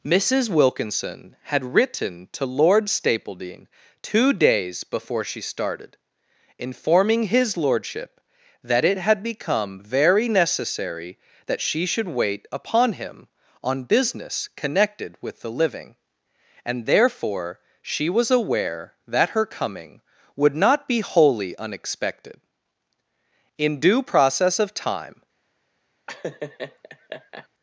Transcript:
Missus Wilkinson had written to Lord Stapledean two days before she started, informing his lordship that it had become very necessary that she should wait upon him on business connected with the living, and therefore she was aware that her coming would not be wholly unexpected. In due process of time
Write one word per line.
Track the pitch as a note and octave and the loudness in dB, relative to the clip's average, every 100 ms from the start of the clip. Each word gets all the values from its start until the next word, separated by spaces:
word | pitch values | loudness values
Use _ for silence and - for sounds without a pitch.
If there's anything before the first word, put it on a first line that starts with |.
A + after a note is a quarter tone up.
Missus | C#3+ F3+ - C4+ A#3 | 2 2 2 0 2
Wilkinson | D#3+ C3 - A2 - F#2+ F2+ F#2 _ | 4 4 2 -6 -6 -8 -10 -18 _
had | - C#3+ B2+ | -4 -4 2
written | D3+ B3+ - G#2 F2 F2+ | 0 0 -2 -6 -6 -16
to | - | -8
Lord | C3 C3 D#3+ G#3 | -4 4 4 4
Stapledean | G#3 - C#3+ A2+ - F#2 F2+ F2+ F#2 _ _ _ | 2 -2 0 0 -4 -10 -10 -12 -20 _ _ _
two | - A3 C4 | -2 2 2
days | G3+ C#3+ A2 F2+ F2+ | 4 4 4 -2 -8
before | - A2+ - A#2 | -8 -8 -4 -6
she | G#2 A2 | -4 -8
started, | - - G#2 E2 D2 _ _ _ _ _ _ _ | -10 -6 -6 -6 -12 _ _ _ _ _ _ _
informing | B2 B2+ - F3 G3+ A3+ | -10 -6 2 4 4 2
his | G#3+ A#3 B3 | 2 2 2
lordship | F3+ C#3+ A#2 - - - _ _ _ _ _ | 0 0 0 -2 -10 -10 _ _ _ _ _
that | A#2+ A#2+ | 0 2
it | D#3+ G3 | 4 2
had | F3+ G3+ | 2 0
become | A3 A3 - B2 G2+ F#2+ | 0 -8 -2 -2 -2 -8
very | G2+ C3 D#3 G3+ A#3+ | -4 2 4 4 2
necessary | G#3 E3+ - A#2 - F#2 E2 F2 - _ _ - | 2 2 -2 -6 -6 -6 -6 -10 -14 _ _ -6
that | A2 | -4
she | - D#3 | -2 -4
should | F3 - F#3+ | -2 -2 -2
wait | B2 G#2+ G#2 - | 0 0 -2 -8
upon | C3+ - A3+ B3 | -12 0 2 2
him | C3+ G2+ A2+ B2 _ _ _ | 0 -10 -12 -20 _ _ _
on | C3 C3+ | -4 -4
business | B2+ A#3 C4 A2 D2+ - - | 0 0 0 -6 -8 -8 -10
connected | - C#3+ E3 G#3 - F#2 F2 | -8 -2 0 0 -2 -12 -8
with | A#2 - | -10 -8
the | A#2 | -10
living, | B2 D#3+ G#2 C2 _ _ _ _ _ _ _ | 0 -2 -2 -14 _ _ _ _ _ _ _
and | - B2 | -6 -4
therefore | A2+ F3 A#3+ - A2 G2 F2 F2 _ _ | 2 4 4 0 -4 -4 -6 -10 _ _
she | - - D#3 | -10 -4 0
was | G3 A#3 | 0 2
aware | B3+ F#3 A2+ F#2 E2 E2+ _ | 2 2 0 0 -6 -12 _
that | - A#2 E3+ | -4 0 2
her | A3 | 0
coming | G#3+ - A#2+ F#2+ D#2+ - _ _ _ - | -2 -4 -6 -6 -14 -20 _ _ _ 2
would | D3 | 2
not | C#3+ G3+ D4 - | 4 2 2 0
be | A#3 | -4
wholly | - - D3+ A#2 F#2+ F2 | 2 6 6 4 -4 -6
unexpected. | A2 G2 - - G2+ - - - _ _ _ _ _ _ _ _ _ _ _ - | -8 -8 -10 -4 -6 -6 -20 -20 _ _ _ _ _ _ _ _ _ _ _ -2
In | D3+ D3 | -2 2
due | D#3+ A#3+ | 2 2
process | C4 D#3+ C3+ - F#3 - | 2 4 4 4 0 0
of | G#3 | -4
time | - - F#2 D#2 - _ _ _ _ _ _ _ _ - - E3 - C#3+ - C3+ _ - - _ - _ - - _ | -4 -6 -6 -8 -18 _ _ _ _ _ _ _ _ -18 -12 -12 -10 -14 -12 -16 _ -20 -20 _ -16 _ -20 -20 _